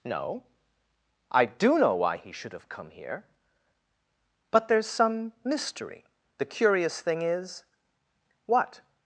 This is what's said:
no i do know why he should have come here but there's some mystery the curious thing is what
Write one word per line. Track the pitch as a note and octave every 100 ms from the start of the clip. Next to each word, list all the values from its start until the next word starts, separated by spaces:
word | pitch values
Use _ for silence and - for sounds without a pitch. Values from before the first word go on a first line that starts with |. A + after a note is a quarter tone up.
no | - E2 C#2 A3+ _ _ _ _ _ _ _ _ _
i | B2
do | A#2+ A2+ G#3+ D#4+
know | F3
why | F2+ F2 E2+
he | G2
should | - A2
have | F2 _
come | - D#2+
here | E2 C2 D3+ _ _ _ _ _ _ _ _ _ _ _ _ _
but | A3 A3
there's | A3 A3
some | - A3+ A3+ A3+ _
mystery | B3 D4 - - F2+ - _ _ _ _
the |
curious | C#3 - A3 F#3+ E3 -
thing | - E3
is | E3+ F3 F#3 - _ _ _ _ _ _ _ _
what | - A#3+ - - _ _